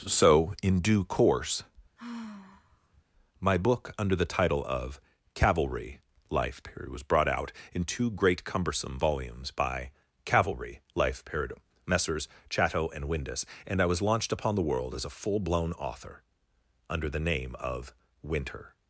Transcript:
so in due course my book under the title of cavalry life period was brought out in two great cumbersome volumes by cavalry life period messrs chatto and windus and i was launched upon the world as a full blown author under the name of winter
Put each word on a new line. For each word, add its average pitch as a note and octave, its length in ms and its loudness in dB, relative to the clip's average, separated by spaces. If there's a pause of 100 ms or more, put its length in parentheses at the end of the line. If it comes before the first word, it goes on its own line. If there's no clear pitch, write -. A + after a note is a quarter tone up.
so E2 560 6
in F#2+ 160 4
due G2+ 260 4
course D#2+ 580 2 (1700)
my F#2+ 200 4
book A#2 400 2
under F#2+ 180 2
the F2 80 2
title D#2+ 400 2
of C2 340 -6 (360)
cavalry C2+ 680 0 (300)
life B1+ 320 -2
period - 280 -14
was C2 120 -10
brought D2+ 260 4
out C#2 240 -4 (200)
in F2 120 -2
two A#2+ 260 -2
great F2+ 340 2
cumbersome D#2 540 -4
volumes C2 520 -2
by C2 400 -4 (340)
cavalry A#1+ 560 0 (140)
life C2+ 300 0
period C#2 300 -6 (300)
messrs E2 440 -2 (200)
chatto E2 420 0
and C#2+ 180 -8
windus C#2+ 360 -4 (220)
and F#2 160 0
i F2+ 40 6
was F2 160 2
launched G#2+ 300 0
upon A2 220 0
the G2+ 80 2
world C2 320 -2
as - 100 -8
a D2 60 -8
full G#2+ 300 -2
blown E2+ 320 0
author - 500 -10 (680)
under D#2 220 -2
the D2+ 100 -4
name C2 360 -4
of B1+ 360 -8 (300)
winter C#2+ 540 -6 (140)